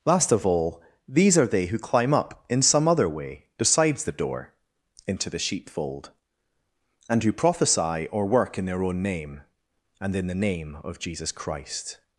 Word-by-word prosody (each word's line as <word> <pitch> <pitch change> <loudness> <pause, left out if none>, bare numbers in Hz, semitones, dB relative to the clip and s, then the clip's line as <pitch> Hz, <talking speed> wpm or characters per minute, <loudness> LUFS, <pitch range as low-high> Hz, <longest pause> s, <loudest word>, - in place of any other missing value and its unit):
Last 165 +1 +4
of - - +3
all, 85 -2 0 0.3
these 175 +7 +6
are 155 - +6
they 90 -3 0
who 115 +4 -4
climb 125 +4 +1
up - - -1
in 125 +2 +1
some 150 +4 +6
other 170 0 +4
way, 75 -4 -10
besides 155 -3 +4
the - - -4
door, 65 0 -7 0.5
into - - -3
the - - -7
sheepfold; 70 0 -6 1.0
and 115 -1 +1
who 110 -1 +2
prophesy 145 - +2
or 105 -2 -2
work 120 +2 +1
in 95 - -3
their 90 0 -3
own 90 0 -3
name, 75 -7 -6 0.6
and 95 0 -4
in 95 -2 -3
the 90 - -5
name 85 -6 -4
of 90 -2 -11
Jesus 80 -2 -6
Christ. - - -8
95 Hz, 170 wpm, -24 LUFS, 85-130 Hz, 1.0 s, these